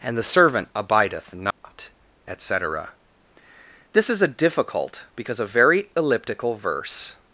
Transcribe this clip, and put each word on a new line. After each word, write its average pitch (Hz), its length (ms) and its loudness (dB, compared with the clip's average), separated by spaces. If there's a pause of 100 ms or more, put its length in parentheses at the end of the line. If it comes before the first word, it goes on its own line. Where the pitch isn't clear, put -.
And 120 160 -4
the 113 60 -2
servant 139 520 2
abideth 101 580 0
not, - 560 -8 (380)
et - 140 -12
cetera'. 85 500 -4 (1000)
This 214 160 4
is 214 120 0
a 185 60 4
difficult, 127 800 -2 (120)
because 117 240 -8
a 104 40 -2
very 127 480 4
elliptical 120 640 0
verse. - 600 -6 (180)